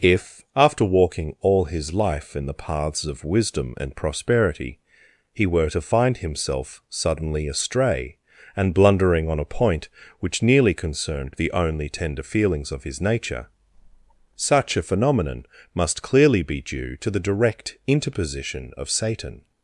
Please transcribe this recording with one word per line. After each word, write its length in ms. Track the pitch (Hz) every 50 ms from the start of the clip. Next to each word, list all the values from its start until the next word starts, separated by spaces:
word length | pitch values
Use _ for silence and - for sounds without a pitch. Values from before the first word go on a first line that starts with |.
If, 420 | 98 90 92 90 - - - - _ _ _
after 300 | 135 143 147 - - 120
walking 500 | 95 92 92 92 87 - - 80 78 - _
all 240 | - 98 98 95 90
his 260 | 71 85 82 73 76
life 420 | 82 101 107 95 76 71 - - -
in 120 | - 69
the 80 | 69 71
paths 500 | - - - 80 76 76 78 78 - -
of 220 | 76 69 - -
wisdom 480 | 76 90 117 107 - - - 67 62 60
and 200 | - 69 67 -
prosperity, 800 | - - 78 73 - - - 120 117 110 87 - - 64 64 73 _ _ _ _ _ _ _ _ _ _ _ _
he 120 | - 107
were 240 | 90 85 82 80 76
to 120 | - 87
find 340 | 76 - 117 113 123 127 123
himself 680 | - - 80 73 - - - 69 65 64 - - - _ _
suddenly 580 | - - - 85 80 76 80 78 78 76 76
astray, 680 | 73 71 - - - - 123 135 123 85 65 62 - - _ _ _ _ - - - _
and 180 | 101 98 95 82
blundering 560 | 92 98 101 98 90 95 92 85 80 80 80
on 100 | 80 76
a 60 | 73
point 440 | _ - - 123 107 85 76 - - _ - - - _ _
which 200 | - 90 - -
nearly 320 | 113 117 131 139 127 104 85
concerned 600 | - - 82 78 - - - 78 69 67 67 -
the 160 | - 85 -
only 380 | - 90 87 80 78 78 76 71
tender 340 | - - 90 78 71 65 67
feelings 480 | - - 107 107 98 85 73 71 -
of 120 | 73 65 -
his 180 | 71 67 82
nature, 480 | 87 104 117 113 - - - 60 58 _ _ _ _ _ _ - _ - - _ _ _ _ _ _ _ _
such 420 | - - - 143 139 123 - -
a 60 | 107 -
phenomenon 600 | - 95 95 120 143 143 110 82 69 62 60 - _ _ - - _ _
must 280 | 90 87 85 - -
clearly 420 | - - - 135 147 151 123 95 80
be 180 | - 73 69
due 340 | - - - 65 64 64 64
to 120 | - - 113
the 100 | 98 101
direct 560 | 87 101 98 101 120 113 104 - - - - _ _
interposition 840 | - 139 151 - 143 - - 87 76 69 69 67 - - 67 64 62 -
of 120 | - 71 -
Satan. 520 | - - 110 110 113 - - 67 50 - _ _ _ _